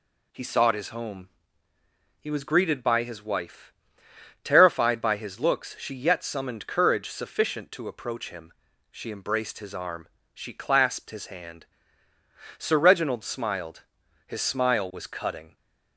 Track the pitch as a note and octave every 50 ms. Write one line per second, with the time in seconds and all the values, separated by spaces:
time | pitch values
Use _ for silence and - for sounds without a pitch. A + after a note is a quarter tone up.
0 | _ _ _ _ _ _ _ - B2+ - - B2+ A#2+ A#2 G#2 G#2 G2 - A#2+ A#2
1 | A#2 A2 G2+ F#2+ F2+ _ _ _ _ _ _ _ _ _ _ _ _ _ _ _
2 | _ _ _ _ _ D3+ D3+ C#3+ C3+ - D3+ F3 F#3+ E3 D3+ C3 A#2+ B2+ A#2 A#2
3 | A#2+ A#2+ A#2 G2+ G#2 G#2+ G2+ F#2 F2 - - - - - _ _ _ _ _ _
4 | _ - - - - - _ _ _ - C3+ D#3+ F#3 F3 - - A#2+ A#2 A#2+ A#2
5 | - A2+ G#2+ G#2 A2 G2+ F2+ G#2+ C3 E3 D3 - - - - - - - C#3 B2+
6 | B2 D#3+ F3 - - - - C#3 C3+ B2+ A#2 G#2+ - - - F3 F3+ D#3+ A#2 G#2
7 | F#2+ - - - B2 - - - G#3 - - A2+ G2 _ - - A#2 G#2 - -
8 | - A#2+ A#2 A#2 - - F2+ E2+ E2 E2 _ _ _ _ _ _ _ _ _ -
9 | - A#2 G#2+ G2+ F#2 G2+ G#2+ A2 A2 - - - G#2+ G2 F#2+ F#2 F2+ F2+ E2+ E2
10 | E2 _ _ _ _ _ _ - - - G#2+ - - - C3+ C3+ C3 B2+ - -
11 | _ - - G#2 - - G2 F2+ F2 E2+ E2 E2 - _ _ _ _ _ _ _
12 | _ _ _ _ _ _ _ - - - - _ - - D#3+ D3 D3+ F3 G3 E3+
13 | E3 D3 B2+ A2 G#2+ - - - B2 G#2+ G2 F#2+ F2 E2 D#2+ - _ _ _ _
14 | _ _ _ _ _ _ A#2 A2 - - - C3 B2+ B2+ B2 A2 F#2+ F#2 F#2 F2+
15 | - - - - - G2+ E2+ D#2+ D#2+ D#2+ _ _ _ _ _ _ _ _ _